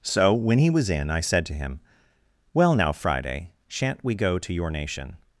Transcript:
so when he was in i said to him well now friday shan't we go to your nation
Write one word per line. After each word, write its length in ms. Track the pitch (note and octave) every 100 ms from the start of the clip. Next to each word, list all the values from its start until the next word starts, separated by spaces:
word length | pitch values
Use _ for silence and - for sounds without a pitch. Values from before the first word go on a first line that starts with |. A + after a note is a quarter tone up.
so 320 | - - F#2+
when 260 | A#2 A2+ A#2+
he 100 | E3
was 200 | D#3+ G#2+
in 200 | D#2 D2
i 120 | D#2+
said 240 | - F2+ D#2+
to 60 |
him 260 | D2 C#2 C2+ _ _ _ _ _ _ _
well 220 | D3+ F3
now 160 | C3+ D#2
friday 580 | D2+ - C2+ C2 C2+ F2 _ _
shan't 360 | - C3 -
we 120 | B2+
go 240 | G#2 G2 F2+
to 140 | -
your 180 | F2 E2
nation 460 | D2+ D2 - C2 - _ _